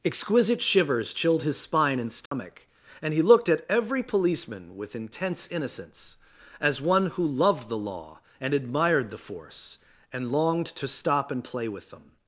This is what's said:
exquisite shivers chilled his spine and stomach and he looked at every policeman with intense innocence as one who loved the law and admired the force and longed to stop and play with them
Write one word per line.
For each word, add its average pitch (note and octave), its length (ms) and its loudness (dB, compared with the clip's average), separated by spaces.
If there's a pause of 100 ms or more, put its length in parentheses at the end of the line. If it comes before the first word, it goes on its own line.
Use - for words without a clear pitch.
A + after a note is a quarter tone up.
exquisite G3+ 600 2
shivers C#3+ 500 2
chilled E3 300 2
his C#3+ 160 0
spine C#3+ 400 2
and A#2 120 -4
stomach - 540 -6 (380)
and D#3 100 -2
he D#3 80 2
looked A3+ 260 8
at D#3+ 220 2
every A3 320 0
policeman C#3+ 760 -2
with G2+ 200 -10
intense D#3+ 560 -4
innocence B2+ 680 -6 (420)
as C#3+ 220 0
one F#3 260 2
who E3+ 200 -2
loved C#3+ 420 2
the A2+ 80 -4
law F2 420 -8 (200)
and C3+ 140 -2
admired C#3 580 0
the A2 60 -10
force - 600 -10 (360)
and B2+ 180 -4
longed D#3+ 360 2
to - 200 -6
stop C#3+ 460 0
and B2+ 100 -4
play A#2 240 -6
with G2 220 -8
them - 220 -20 (160)